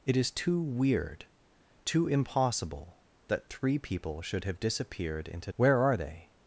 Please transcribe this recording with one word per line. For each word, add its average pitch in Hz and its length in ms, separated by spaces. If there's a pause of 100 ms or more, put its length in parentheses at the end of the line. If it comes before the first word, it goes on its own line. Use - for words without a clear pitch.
It 131 120
is 127 140
too 175 300
weird! 127 640 (580)
too 160 220
impossible 120 920 (260)
that - 220
three 135 280
people 82 440
should 90 220
have 90 160
disappeared 80 680
into! 90 280
Where 127 240
are 131 160
they?" 82 360 (140)